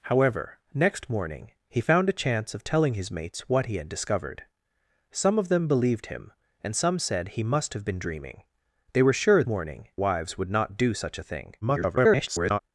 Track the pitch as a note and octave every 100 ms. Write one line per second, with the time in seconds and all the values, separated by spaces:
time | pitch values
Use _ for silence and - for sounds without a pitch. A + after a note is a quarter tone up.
0 | - B2+ C3+ G2+ - - _ C#3 D#3+ -
1 | - A2 E2 C#2+ - _ _ B2 - E3+
2 | F#3 - C3+ A2+ G#2+ A2+ - D#3 D#3 G#2+
3 | F2+ E2+ E2 - - B2 B2+ F#2+ D#2 -
4 | - G2+ C#2+ - - _ _ _ _ _
5 | _ - F#3+ G#3+ F3+ F3 D#3+ B2+ B2 A2+
6 | - A#1+ - _ _ _ - A2 E3+ F3+
7 | - F#2+ F2 - A2 D3 - A2 G2+ F#2
8 | F2 D#2 C2+ - _ _ _ _ _ B2+
9 | C3 C3 - G3 A#2+ G#2 D#2 B1+ - -
10 | G2 F2 E2 - F#2 G#2+ G#2+ G2+ B2 G2+
11 | D#2 - - D2+ - - A2+ C#3+ F#2 G2
12 | A3 G3+ - - F#2+ G2+ _